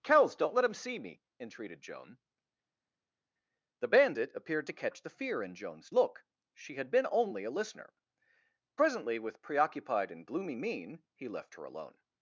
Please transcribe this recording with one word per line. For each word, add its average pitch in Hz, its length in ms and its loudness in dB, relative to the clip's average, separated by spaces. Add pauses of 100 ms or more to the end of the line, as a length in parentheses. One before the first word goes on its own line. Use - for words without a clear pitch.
"Kells, 277 320 8
don't 156 200 2
let 247 100 4
him 220 100 0
see 247 240 -8
me!" 101 240 -12 (180)
entreated 101 420 -10
Joan. 69 360 -14 (1600)
The 120 100 -4
bandit 208 460 6
appeared 156 340 -4
to - 40 -8
catch - 300 -4
the 160 80 -12
fear 233 320 -6
in 92 120 -8
Joan's 87 400 -10
look. - 300 2 (280)
She - 220 -16
had 135 160 -6
been 254 200 4
only 202 340 0
a 110 60 -2
listener. 202 420 -6 (840)
Presently 202 420 2
with 110 240 -8
preoccupied 143 680 0
and 82 160 -14
gloomy 160 300 -4
mien, 160 460 -8 (120)
he 131 140 -12
left 87 260 -10
her 78 100 -12
alone. 71 340 -12 (240)